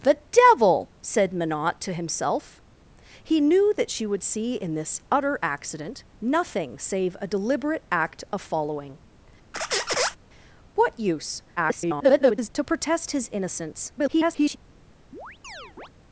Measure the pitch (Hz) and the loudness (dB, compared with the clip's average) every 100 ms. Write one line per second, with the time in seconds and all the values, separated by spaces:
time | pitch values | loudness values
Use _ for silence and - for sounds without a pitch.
0 | 262 294 - 466 494 320 208 139 - - | 4 2 4 6 8 8 6 4 0 -14
1 | - 226 190 185 165 151 160 - - 165 | -2 0 2 0 -2 0 -2 -2 -6 -6
2 | 170 - 135 247 - - - - - - | -6 -2 -2 -2 -6 -20 -20 -20 -20 -20
3 | - - - 320 294 370 403 415 - - | -20 -20 0 2 6 6 4 2 -2 -2
4 | 214 202 - 214 226 247 175 156 156 - | -2 -2 -4 -4 -4 -4 -4 -4 -6 -8
5 | - 269 277 285 165 143 - 156 156 277 | 0 0 0 -2 -4 -4 -8 -10 -10 -12
6 | - - 226 311 349 202 143 117 - 190 | -18 -8 0 0 0 -4 -6 -8 -4 -2
7 | 185 180 190 202 208 277 294 320 - 175 | -2 -4 -4 -2 0 0 0 -4 -2 0
8 | 160 - - 196 - 160 151 151 143 135 | 0 -4 -10 -10 -4 -4 -2 -6 -10 -18
9 | - - - - - - 640 392 - 539 | -20 -20 -20 -20 -16 -10 -6 -4 -2 -2
10 | 539 - - - - - - - 453 - | -2 -4 -20 -20 -20 -20 -8 0 0 2
11 | 208 156 - - - - 160 - 170 147 | -2 -2 -6 -12 -10 -2 -2 -2 -4 2
12 | - 277 262 214 220 - 285 330 - 330 | 4 6 4 2 -4 -4 -2 -2 0 -2
13 | - 277 226 202 185 - 160 - - - | -2 -6 -4 -4 -4 -6 -10 -10 -14 -4
14 | 285 320 330 - 294 - - - - - | 0 2 0 2 -2 -2 -18 -20 -20 -20
15 | - 330 719 - 1047 719 440 - 415 - | -20 -18 -18 -18 -18 -16 -16 -18 -18 -20
16 | - | -20